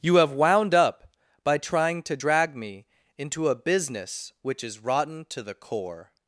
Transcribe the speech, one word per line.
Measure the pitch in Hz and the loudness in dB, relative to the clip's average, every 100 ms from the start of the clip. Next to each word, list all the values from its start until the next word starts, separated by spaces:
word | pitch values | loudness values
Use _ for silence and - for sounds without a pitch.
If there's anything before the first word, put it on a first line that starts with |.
You | 165 | 6
have | 175 156 | 6 6
wound | 139 156 202 214 | 4 4 4 4
up | 175 143 - - _ _ _ | 4 4 0 -20 _ _ _
by | 143 147 | -2 -2
trying | - 170 165 170 | 0 0 0 -2
to | - | -6
drag | 143 139 156 165 | -4 2 2 0
me | 135 107 98 _ _ _ - | -4 -12 -14 _ _ _ -12
into | 147 160 156 | -8 -2 0
a | |
business | 120 165 190 147 110 92 - - _ | 0 0 -2 -2 -8 -10 -12 -14 _
which | 135 131 | -8 -6
is | 117 104 | -10 -8
rotten | 113 135 151 160 156 | -2 -2 -2 -8 -12
to | - | -12
the | 104 | -12
core. | 98 - 110 92 85 87 _ | -14 -8 -8 -8 -12 -18 _